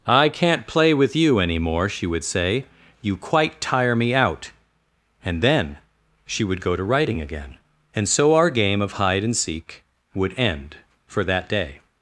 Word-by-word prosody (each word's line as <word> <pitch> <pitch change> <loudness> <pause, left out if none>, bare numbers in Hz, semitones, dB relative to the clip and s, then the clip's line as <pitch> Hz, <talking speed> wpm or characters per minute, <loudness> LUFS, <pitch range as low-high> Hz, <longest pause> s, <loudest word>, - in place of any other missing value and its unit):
"I 135 +6 +6
can't 165 +2 +1
play 160 -1 +4
with 140 -1 +2
you 155 -7 +4
any 85 -3 0
more," 85 +3 -1
she 100 -2 -5
would 85 -1 -4
say, 95 +8 -1 0.4
"you 100 -2 -3
quite 155 - 0
tire 125 -3 +1
me 120 +1 +1
out," 130 -1 0 0.7
and 85 -3 -5
then 70 -1 +2 0.5
she - - -3
would 95 -3 -3
go 90 - -1
to 95 - -5
writing 135 - 0
again 75 -3 -12 0.4
and 100 -2 -1
so 145 - +5
our 165 +2 +6
game 100 -8 +1
of 100 -1 -3
"hide 95 -1 0
and 115 +1 -1
seek" 80 -7 -4 0.3
would 95 +2 -3
end 75 - -2 0.3
for - - -3
that 90 -1 -2
day. 80 -9 -4
100 Hz, 180 wpm, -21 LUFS, 90-135 Hz, 0.7 s, I